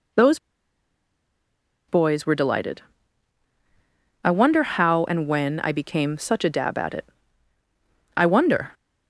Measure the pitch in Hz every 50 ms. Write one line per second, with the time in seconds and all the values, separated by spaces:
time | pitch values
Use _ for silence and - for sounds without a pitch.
0 | _ _ _ - 226 277 320 - _ _ _ _ _ _ _ _ _ _ _ _
1 | _ _ _ _ _ _ _ _ _ _ _ _ _ _ _ _ _ _ - 175
2 | 160 156 151 151 - 156 151 147 143 131 107 107 - - - - - _ _ _
3 | _ _ _ _ _ _ _ _ _ _ _ _ _ _ _ _ _ _ _ _
4 | _ _ _ _ - 170 175 185 240 294 320 320 294 - - - 175 165 165 165
5 | 170 - 170 170 156 143 151 147 143 139 151 160 - 156 151 151 143 - - 156
6 | 147 147 151 151 - - 226 - - 165 151 143 131 - - - 85 82 - -
7 | - _ _ _ _ _ _ _ _ _ _ _ _ _ _ _ _ _ _ _
8 | _ _ _ - 175 170 180 240 339 330 175 - - - - _ _ _ _ _
9 | _